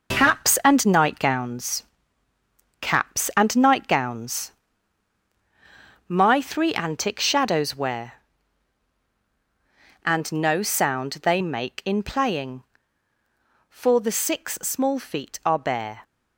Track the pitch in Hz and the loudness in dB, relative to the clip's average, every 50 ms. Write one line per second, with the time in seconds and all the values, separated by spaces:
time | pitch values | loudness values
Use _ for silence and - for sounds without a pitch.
0 | _ _ - - 269 294 311 - - - - - - 277 285 262 - 311 180 165 | _ _ 0 4 4 4 4 2 0 0 0 4 4 4 4 6 4 4 6 6
1 | 156 151 - - - 139 131 127 123 120 120 123 - - - - - _ _ _ | 4 4 0 0 0 0 0 0 -4 -6 -8 -8 -8 -8 -8 -8 -10 _ _ _
2 | _ _ _ _ _ _ _ _ _ _ _ _ _ _ _ _ - - - 131 | _ _ _ _ _ _ _ _ _ _ _ _ _ _ _ _ -4 0 0 0
3 | - _ _ - - - - 202 214 214 - 247 262 269 269 - - - 165 139 | 0 _ _ -6 -6 -2 2 2 2 2 4 4 4 4 4 2 0 0 0 0
4 | 127 123 120 113 113 120 - - - - _ _ _ _ _ _ _ _ _ _ | 0 -4 -8 -10 -10 -8 -8 -8 -8 -10 _ _ _ _ _ _ _ _ _ _
5 | _ _ _ _ _ _ _ _ _ _ _ _ _ - - - - - - _ | _ _ _ _ _ _ _ _ _ _ _ _ _ -20 -20 -20 -20 -20 -20 _
6 | _ _ 175 180 190 214 247 285 277 - - 302 320 330 - - 170 165 156 - | _ _ 2 4 6 6 6 4 0 -4 -4 -2 -2 0 -2 -2 -4 -4 -6 -4
7 | - 202 - - - - - 285 269 226 175 156 147 143 - 135 139 131 120 117 | -4 -6 -4 -2 -2 0 2 2 2 2 0 0 0 -2 -4 -4 -4 -4 -4 -4
8 | 117 120 - _ _ _ _ _ _ _ _ _ _ _ _ _ _ _ _ _ | -8 -12 -18 _ _ _ _ _ _ _ _ _ _ _ _ _ _ _ _ _
9 | _ _ _ _ _ _ _ _ _ _ _ _ _ _ _ _ _ - _ _ | _ _ _ _ _ _ _ _ _ _ _ _ _ _ _ _ _ -20 _ _
10 | _ 165 165 160 151 - 160 156 160 156 156 180 208 - - - 180 143 131 131 | _ 0 0 0 0 -4 -4 0 0 2 0 0 -2 -2 0 0 0 0 0 -2
11 | 131 139 - 151 - 170 175 185 190 170 139 117 123 127 _ - _ 196 196 208 | -6 -8 -10 -2 0 0 2 2 0 -2 -4 -4 -6 -8 _ -8 _ -2 -2 -2
12 | 202 - - 269 269 254 180 147 135 131 127 127 _ _ _ _ _ _ _ _ | -4 -4 -2 -2 -2 0 -2 -4 -6 -8 -12 -14 _ _ _ _ _ _ _ _
13 | _ _ _ _ _ _ _ _ _ _ _ _ _ _ _ - - 254 240 240 | _ _ _ _ _ _ _ _ _ _ _ _ _ _ _ -2 2 2 2 4
14 | 208 226 208 - - - 320 - _ - - - - - - - 262 269 277 254 | 2 0 -4 -2 -2 -2 -4 -4 _ -12 -10 -8 -8 -8 -4 -2 -2 -2 -2 -4
15 | - - - 147 131 - - - _ 165 160 151 131 147 127 117 110 107 107 - | -6 -8 -8 -8 -8 -10 -16 -4 _ -2 -2 0 -2 -4 -4 -4 -6 -8 -12 -16
16 | - _ _ _ _ _ _ | -20 _ _ _ _ _ _